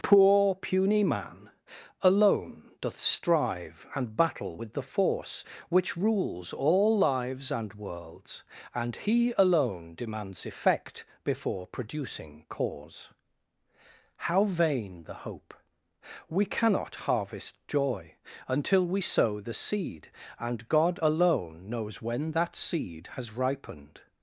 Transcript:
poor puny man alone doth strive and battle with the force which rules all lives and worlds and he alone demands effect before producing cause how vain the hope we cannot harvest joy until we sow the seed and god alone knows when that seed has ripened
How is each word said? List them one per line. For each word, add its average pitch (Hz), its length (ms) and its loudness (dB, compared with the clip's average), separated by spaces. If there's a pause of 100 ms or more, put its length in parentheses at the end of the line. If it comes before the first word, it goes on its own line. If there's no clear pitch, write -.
poor 196 520 6
puny 196 480 2
man 101 480 -2 (500)
alone 175 720 4 (100)
doth - 180 -4
strive 98 840 0 (100)
and 117 220 -4
battle 95 400 -2
with 107 180 -10
the 139 100 -4
force - 640 -2 (240)
which 180 280 2
rules 165 560 0
all 190 460 4
lives 131 520 0
and 113 240 -2
worlds 87 680 -10 (320)
and 120 220 -2
he 240 400 2
alone 120 580 2
demands 107 520 -6
effect - 580 -2 (200)
before 107 420 -2
producing 110 840 -8
cause 80 640 -6 (1160)
how 190 160 4
vain 135 600 0
the - 180 -10
hope - 320 -10 (720)
we 185 180 2
cannot - 600 0
harvest 107 600 -2
joy 120 480 -2 (320)
until 175 400 2
we 190 160 0
sow 107 400 2
the 107 140 -6
seed 135 560 -4 (280)
and 117 300 -4
god 160 320 2
alone 131 680 0
knows 110 320 -6
when 123 300 -2
that 165 240 -2
seed 98 580 -4
has 113 180 -8
ripened 107 680 -4 (220)